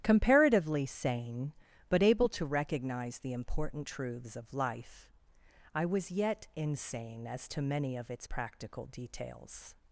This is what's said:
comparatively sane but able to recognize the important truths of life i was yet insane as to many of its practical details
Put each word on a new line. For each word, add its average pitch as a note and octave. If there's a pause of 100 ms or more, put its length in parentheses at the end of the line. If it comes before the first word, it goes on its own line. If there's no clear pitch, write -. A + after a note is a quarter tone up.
comparatively G#3+
sane A#2+ (360)
but F3+
able A3
to -
recognize C3
the C3
important D3+
truths A#2+
of A#2
life A#2+ (640)
i D#3+
was F3+
yet G#3
insane A#2
as A#2+
to D3+
many C#3
of A#2+
its -
practical A#2+
details B2 (180)